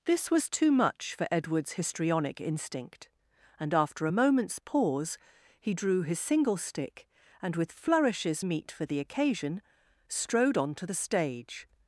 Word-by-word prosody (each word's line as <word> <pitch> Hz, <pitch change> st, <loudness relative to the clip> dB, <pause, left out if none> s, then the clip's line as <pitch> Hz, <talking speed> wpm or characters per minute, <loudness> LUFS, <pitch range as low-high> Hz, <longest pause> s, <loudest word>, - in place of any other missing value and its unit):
This 340 Hz, 0 st, +2 dB
was 325 Hz, -2 st, +4 dB
too 315 Hz, -2 st, +4 dB
much 255 Hz, -4 st, +2 dB
for -, -, -3 dB
Edward's 160 Hz, -2 st, -1 dB
histrionic 165 Hz, -3 st, -1 dB
instinct, 150 Hz, -5 st, -7 dB, 0.5 s
and 155 Hz, 0 st, -4 dB
after 155 Hz, -1 st, +2 dB
a -, -, 0 dB
moment's 250 Hz, -, +3 dB
pause 160 Hz, -, 0 dB, 0.4 s
he 215 Hz, -3 st, -2 dB
drew 185 Hz, 0 st, +1 dB
his 170 Hz, +1 st, -2 dB
single 300 Hz, -9 st, +3 dB
stick, 340 Hz, -, -7 dB, 0.3 s
and 180 Hz, -3 st, -3 dB
with 165 Hz, -1 st, -1 dB
flourishes 235 Hz, -, +2 dB
meet 165 Hz, -4 st, -3 dB
for 160 Hz, -, -6 dB
the 145 Hz, -1 st, -3 dB
occasion, 195 Hz, -, -1 dB, 0.4 s
strode 255 Hz, +3 st, +2 dB
onto 150 Hz, +6 st, -3 dB
the 195 Hz, 0 st, -4 dB
stage. 150 Hz, -, -2 dB
170 Hz, 145 wpm, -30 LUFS, 155-245 Hz, 0.5 s, was